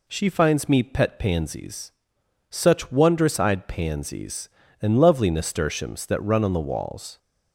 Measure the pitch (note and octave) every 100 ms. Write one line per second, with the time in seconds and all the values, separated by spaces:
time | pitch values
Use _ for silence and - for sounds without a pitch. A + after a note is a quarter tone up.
0 | _ - G3 - D#3+ D3 - C3+ A#2 -
1 | - - G#2+ E2+ D#2 - - - - _
2 | _ _ _ _ _ - F3 E3 - B2+
3 | E3 E3 D#3 - G2+ F#2+ - - E2 D2
4 | C#2+ G1+ G1+ - - _ _ _ G#2+ A#2
5 | E3+ C#3+ G2+ D#2+ - - D2+ - A#1+ A1
6 | - G2+ G#2 A2 G#2 F2 C#2+ A#1+ G1+ -
7 | - - _ _ _